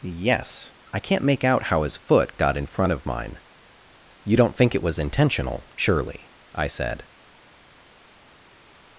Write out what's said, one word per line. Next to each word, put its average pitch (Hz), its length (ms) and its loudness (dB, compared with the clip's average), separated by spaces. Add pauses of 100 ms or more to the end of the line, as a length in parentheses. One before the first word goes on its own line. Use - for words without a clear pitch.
"Yes; 90 680 -2 (200)
I 101 80 -4
can't - 240 -2
make 139 200 2
out 127 220 2
how 80 180 2
his 71 140 -4
foot - 420 2
got 73 180 2
in 71 100 -4
front 92 260 0
of 69 140 -4
mine." 58 320 -6 (840)
"You 104 120 2
don't 117 200 4
think 123 180 4
it 58 80 0
was 82 160 0
intentional, 73 680 0 (120)
surely?" - 560 -2 (220)
I 76 120 -2
said. 62 400 -4 (1900)